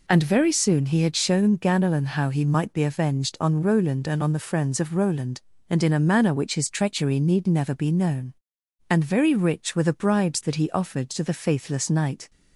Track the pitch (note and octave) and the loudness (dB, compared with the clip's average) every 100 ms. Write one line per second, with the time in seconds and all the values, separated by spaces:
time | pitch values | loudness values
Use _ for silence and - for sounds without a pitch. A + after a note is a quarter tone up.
0 | - F3 D3+ G#3 E4 D4+ - D#3 C#3 D#3+ | 4 2 4 2 2 0 2 2 2 0
1 | E3 - - F#3 G#3 G3 F#3 F#3 F#3 D#3 | 0 -2 0 2 2 2 2 2 2 0
2 | C#3 C#3 C#3 C#3 D3 D3+ E3+ D#3+ D3 C#3+ | -2 -2 -2 0 0 0 -2 -2 -2 0
3 | D#3 C3+ C#3 - D#3+ D#3 F3+ A3 E3+ C3+ | -2 -2 -4 -2 -2 0 2 2 0 -2
4 | C#3+ D3+ D3+ D3+ - E3+ C#3 C3 D#3 E3 | -4 -2 -2 -2 -2 -2 -2 -2 -2 0
5 | G3+ D3 B2+ B2+ - - _ E3+ D#3+ D3+ | 0 -2 -6 -8 -14 -20 _ 0 2 2
6 | D#3 G#3+ A3 C#3 - - C#3+ - G3+ - | 4 4 2 0 -2 -4 -4 -2 -4 0
7 | C#3+ C3+ D#3 F#3 F#3 E3 C#3+ C#3 D3+ E3+ | -2 0 2 2 2 0 0 -2 0 0
8 | F3+ C3 B2+ - _ _ _ _ _ E3+ | 0 -2 -8 -14 _ _ _ _ _ 0
9 | D3 G3 D#4 B3 F3 D3+ - E3+ E3 D#3 | 2 2 2 2 2 0 -4 0 0 0
10 | G3+ G#3 F#3 - - D3+ D#3 F3+ F3+ C#3 | 0 2 0 -2 -4 -2 -2 -2 -4 -6
11 | C3 - E3+ D#3 - C#3+ - C#3 - D#3+ | -6 -6 -4 -4 -2 -2 -2 -6 0 0
12 | D3 - - _ _ | 0 -6 -14 _ _